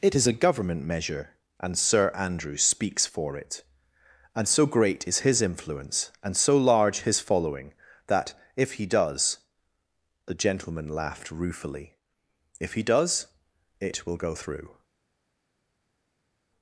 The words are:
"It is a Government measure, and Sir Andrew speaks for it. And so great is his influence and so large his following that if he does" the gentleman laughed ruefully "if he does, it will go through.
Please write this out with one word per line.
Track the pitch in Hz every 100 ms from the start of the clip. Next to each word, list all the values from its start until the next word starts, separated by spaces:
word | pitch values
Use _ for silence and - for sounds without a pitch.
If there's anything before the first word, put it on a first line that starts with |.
"It | 196
is | 143
a | 123
Government | 113 180 127 92 82
measure, | 76 82 80 73 73 _ _ _
and | 92 87
Sir | - 110 98
Andrew | 95 95 87 78 71
speaks | - - 104 -
for | - - 73 71
it. | 73 - _ _ _ _ _ _ _
And | 113 104
so | -
great | 143 117 104 - -
is | -
his | 135 117
influence | 101 85 - 71 67 - - _
and | 101
so | 90 - 143
large | 127 113 104 98
his | 117 104
following | - 92 82 69 69 _ - - -
that | 95 - - _
if | - 131
he | - 98
does" | 110 80 69 - - _ _ _ _ _ _ _ _
the | -
gentleman | 87 107 95 - 80 78
laughed | 78 76 - -
ruefully | 80 87 85 76 71 - _ _ _ _ _ _ _
"if | 95
he | 117
does, | 110 120 175 - - _ _ _ _ _
it | 95 - -
will | 85
go | 85
through. | 78 - 73 76 _ _ _ _ _ _ _ _ _ _ _ _ _ _ _ _ _ _ _